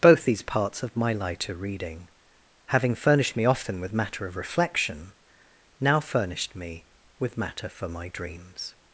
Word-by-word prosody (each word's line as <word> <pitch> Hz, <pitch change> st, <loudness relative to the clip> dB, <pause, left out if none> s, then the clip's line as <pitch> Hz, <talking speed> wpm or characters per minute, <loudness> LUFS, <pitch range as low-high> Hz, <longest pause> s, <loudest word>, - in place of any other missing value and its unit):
Both 170 Hz, -2 st, +11 dB
these 115 Hz, -6 st, +2 dB
parts 100 Hz, -2 st, -1 dB
of 125 Hz, -2 st, -6 dB
my 115 Hz, 0 st, +2 dB
lighter 95 Hz, -1 st, -3 dB
reading, 90 Hz, -2 st, -8 dB, 0.6 s
having 125 Hz, -2 st, +4 dB
furnished 145 Hz, +1 st, +4 dB
me 115 Hz, -, +1 dB
often 120 Hz, -7 st, +2 dB
with 95 Hz, +2 st, -6 dB
matter 110 Hz, -2 st, -2 dB
of 90 Hz, -1 st, -9 dB
reflection, 90 Hz, -, 0 dB, 0.7 s
now 140 Hz, +3 st, +5 dB
furnished 110 Hz, -14 st, -2 dB
me 85 Hz, -2 st, -10 dB, 0.3 s
with -, -, -3 dB
matter -, -, -4 dB
for -, -, -8 dB
my 85 Hz, +1 st, -8 dB
dreams. 90 Hz, +1 st, -9 dB
100 Hz, 155 wpm, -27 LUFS, 90-125 Hz, 0.7 s, Both